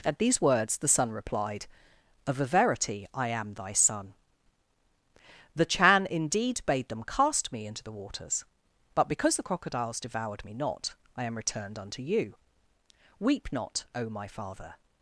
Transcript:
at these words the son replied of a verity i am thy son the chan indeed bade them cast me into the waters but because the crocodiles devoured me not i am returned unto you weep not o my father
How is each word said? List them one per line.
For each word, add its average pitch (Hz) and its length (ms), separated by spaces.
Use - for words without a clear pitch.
at 151 160
these 240 220
words 123 360
the 151 100
son 123 240
replied 104 560
of 135 140
a 143 60
verity 127 680
i 127 160
am 110 240
thy 98 200
son 98 420
the 160 100
chan 190 420
indeed 202 580
bade 135 240
them 113 140
cast - 480
me 107 160
into 107 160
the 110 80
waters - 540
but 156 120
because 285 300
the - 80
crocodiles 127 560
devoured 113 460
me 107 100
not 127 400
i 127 80
am 117 120
returned 107 420
unto 101 240
you 170 340
weep 247 320
not - 420
o 117 160
my 104 180
father 95 480